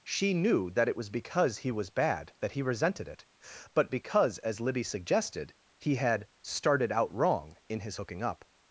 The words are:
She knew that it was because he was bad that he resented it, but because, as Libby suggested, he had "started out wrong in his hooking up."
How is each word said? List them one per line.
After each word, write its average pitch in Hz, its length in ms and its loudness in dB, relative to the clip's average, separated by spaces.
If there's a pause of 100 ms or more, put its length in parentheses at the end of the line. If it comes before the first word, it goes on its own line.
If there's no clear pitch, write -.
She - 300 0
knew 165 380 2
that 117 180 4
it - 80 -2
was 107 140 -6
because 127 480 0
he 127 120 -2
was 107 200 -4
bad 123 480 -2
that 107 140 -2
he 139 100 -4
resented 127 440 0
it, 71 180 -14 (500)
but - 160 4
because, 131 480 2
as 110 200 -4
Libby 127 220 0
suggested, 98 720 -2 (260)
he 147 160 0
had 113 320 0 (140)
"started 135 500 2
out 107 220 2
wrong 98 420 0 (120)
in 110 140 -4
his 101 160 -8
hooking 95 280 -8
up." 113 220 -4 (260)